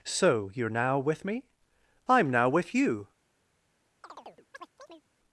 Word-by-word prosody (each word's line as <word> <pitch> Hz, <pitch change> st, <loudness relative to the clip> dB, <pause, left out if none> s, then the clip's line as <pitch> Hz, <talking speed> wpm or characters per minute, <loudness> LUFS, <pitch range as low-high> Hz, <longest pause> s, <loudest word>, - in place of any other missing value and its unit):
"So 100 Hz, -3 st, +1 dB
you're 110 Hz, -3 st, -4 dB
now 130 Hz, +4 st, 0 dB
with 155 Hz, +5 st, -3 dB
me?" 220 Hz, +6 st, -5 dB, 0.6 s
"I'm 255 Hz, -, +5 dB
now 125 Hz, 0 st, +3 dB
with 175 Hz, +5 st, -1 dB
you!" 270 Hz, +2 st, 0 dB
140 Hz, 100 wpm, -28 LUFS, 120-200 Hz, 0.6 s, I'm